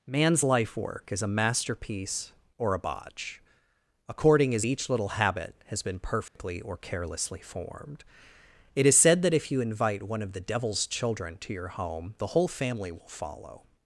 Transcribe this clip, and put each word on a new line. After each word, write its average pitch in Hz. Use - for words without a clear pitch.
Man's 151
life 123
work 95
is 98
a 104
masterpiece 107
or 110
a -
botch, -
according 143
as 107
each 131
little 110
habit 92
has -
been 95
perfectly 95
or 87
carelessly -
formed. -
It 135
is 135
said 175
that 175
if 151
you 131
invite 110
one 107
of 98
the 95
devil's 107
children 95
to -
your 90
home 85
the 101
whole 175
family 113
will -
follow. -